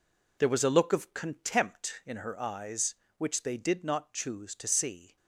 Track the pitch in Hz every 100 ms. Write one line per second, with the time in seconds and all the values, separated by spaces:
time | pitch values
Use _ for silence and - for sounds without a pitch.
0 | _ _ _ _ 139 127 135 147 165 185
1 | - - 165 - - 240 208 - - -
2 | - 110 107 104 120 101 104 110 - -
3 | _ _ 156 - 131 123 135 180 156 147
4 | - - 139 104 101 - 120 - 143 87
5 | 90 _